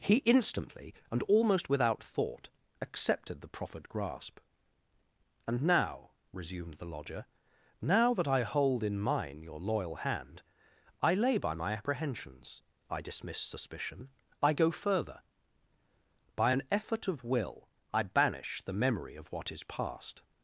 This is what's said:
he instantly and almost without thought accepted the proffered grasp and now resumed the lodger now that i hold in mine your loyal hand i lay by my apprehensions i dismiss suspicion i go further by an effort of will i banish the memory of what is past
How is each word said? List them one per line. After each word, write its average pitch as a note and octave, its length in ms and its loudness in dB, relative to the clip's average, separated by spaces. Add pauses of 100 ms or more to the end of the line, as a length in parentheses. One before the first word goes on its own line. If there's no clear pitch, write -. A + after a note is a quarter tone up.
he G#3 140 6 (100)
instantly - 680 2 (160)
and A#2+ 120 2
almost G#3 460 4
without B2+ 340 4
thought - 460 -4 (320)
accepted - 600 -2
the D#2+ 100 -14
proffered - 380 -10
grasp F#2 500 -6 (1040)
and A#2+ 180 0
now B2 480 0 (220)
resumed E2+ 420 -6
the F2 120 -8
lodger D#2+ 380 -8 (560)
now A3+ 320 4
that F#3 140 0
i C3+ 160 2
hold B2+ 420 2
in G2+ 160 0
mine F2+ 420 -2
your D#2+ 160 -10
loyal F#2 380 -2
hand D2+ 480 -6 (580)
i E3+ 140 4
lay A#3 220 2
by D#2+ 180 0
my F2 180 0
apprehensions A#2 880 -4 (300)
i D#2+ 100 -2
dismiss - 380 -6
suspicion - 680 -8 (300)
i D3 140 4
go D#3+ 160 4
further D#3+ 520 -4 (1160)
by A#2 160 4
an C3 140 2 (100)
effort G#3+ 340 -2
of E3+ 160 -4
will A#2 460 -2 (240)
i A2 100 2
banish F#2+ 600 0
the F#2+ 160 -2
memory F2 360 0
of D#2 160 -12
what - 180 -6
is - 140 -8
past - 600 -8 (200)